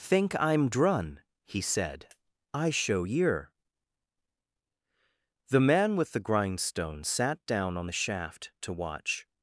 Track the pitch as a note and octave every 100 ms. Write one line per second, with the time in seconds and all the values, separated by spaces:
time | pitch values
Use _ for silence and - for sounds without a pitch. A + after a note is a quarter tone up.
0 | - F#3+ G3 - D#3 D#3 C#3 A#2+ F3+ D#3+
1 | D#2 C#2+ _ _ _ G2+ - - E2 C#2
2 | - - _ _ _ C#3 E3 - - F#2+
3 | F2+ C#3 F3 E2+ C#2 _ _ _ _ _
4 | _ _ _ _ _ _ _ _ _ _
5 | _ _ _ _ _ C3+ C3+ E3 G#3+ G3
6 | D3 A#2 G2 G#2+ G2 F#2 - - E2 D2+
7 | D2 - B2+ D#3 - A2 F#2 F2 F2 -
8 | - G2 E2 - - _ - E2+ E2 D2+
9 | - - - _